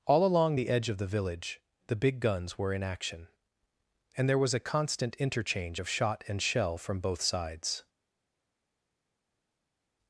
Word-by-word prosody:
All 150 +7 +8
along 165 -5 +5
the 125 -4 0
edge 120 -1 +2
of 110 - -2
the 105 0 -3
village 90 -4 -4 0.3
the 120 -2 -1
big 130 +2 +2
guns 90 -7 -1
were 95 -1 -1
in 95 0 -3
action 90 -3 -5 0.9
and 130 +1 +2
there 135 0 +5
was 135 -2 +3
a 125 - +2
constant 135 -2 -1
interchange 110 - -1
of - - -5
shot - - 0
and 100 -2 -4
shell 85 -1 +2
from 95 +3 -5
both 90 -1 -3
sides. 80 -3 -1
105 Hz, 155 wpm, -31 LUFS, 90-130 Hz, 0.9 s, All